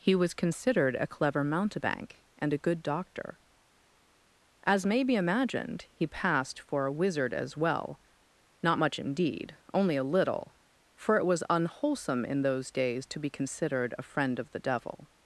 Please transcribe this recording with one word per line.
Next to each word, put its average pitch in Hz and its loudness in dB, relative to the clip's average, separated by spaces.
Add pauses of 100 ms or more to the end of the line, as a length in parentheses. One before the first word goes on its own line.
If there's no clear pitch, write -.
He 190 6
was 180 2
considered 170 2
a - 0
clever 147 0
mountebank - -2 (140)
and 151 0
a 147 0
good 170 -2
doctor. - -6 (1300)
As 196 2
may 220 2
be 262 2
imagined, 208 0
he 160 -2
passed 147 0
for 139 -2
a 135 0
wizard 147 0
as 127 -4
well 147 -2 (640)
not 170 4
much 151 2
indeed; - -2 (200)
only 185 4
a 135 0
little, 143 0 (420)
for - 2
it - 2
was 175 2
unwholesome 170 0
in 139 -2
those 131 -2
days 127 -2
to - -10
be 147 -4
considered 135 -2
a - -10
friend 131 -2
of 127 -10
the - -8
devil. 131 -4 (180)